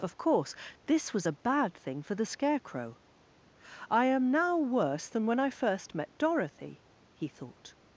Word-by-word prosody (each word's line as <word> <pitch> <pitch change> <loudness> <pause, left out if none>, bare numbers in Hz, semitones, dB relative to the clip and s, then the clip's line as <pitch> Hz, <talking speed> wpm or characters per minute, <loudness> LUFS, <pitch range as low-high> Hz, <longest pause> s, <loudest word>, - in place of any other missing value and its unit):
Of 185 -2 -6
course 325 - +2 0.3
this 315 +1 +2
was 195 -5 0
a 165 - +1
bad 245 - +1
thing 135 +2 -8
for 205 +7 -5
the 225 +1 0
Scarecrow. 175 - -3 0.9
"I 235 +3 +5
am 260 -1 +4
now 345 +3 +4
worse 245 - +1
than 230 -3 -1
when 235 +3 +2
I 275 0 +3
first 205 -10 -2
met 150 -2 -6
Dorothy," 315 +2 -1 0.3
he - - -7
thought. - - -17
240 Hz, 165 wpm, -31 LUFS, 170-280 Hz, 0.9 s, I